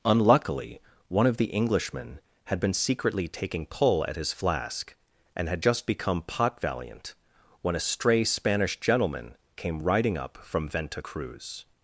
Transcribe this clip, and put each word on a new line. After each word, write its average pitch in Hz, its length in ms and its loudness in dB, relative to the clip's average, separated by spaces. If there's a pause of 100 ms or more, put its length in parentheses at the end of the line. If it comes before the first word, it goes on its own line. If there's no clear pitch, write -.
Unluckily 110 760 4 (280)
one 104 180 4
of 120 100 2
the - 160 0
Englishmen 90 640 -2 (260)
had 92 140 -2
been 95 140 0
secretly 101 540 -2
taking 82 400 -6
pull 107 400 2
at - 80 -6
his 80 180 -4
flask 76 640 -4 (400)
and 87 120 -2
had 85 160 -4
just 120 260 2
become 95 360 0
pot - 380 -2
valiant 62 540 -8 (480)
when 87 120 0
a 80 60 -2
stray 117 420 2
Spanish 104 560 0
gentleman 78 560 0 (220)
came 80 280 -4
riding 98 360 2
up 65 240 -8
from 80 260 -2
Venta 78 320 -6
Cruz. - 680 -10 (200)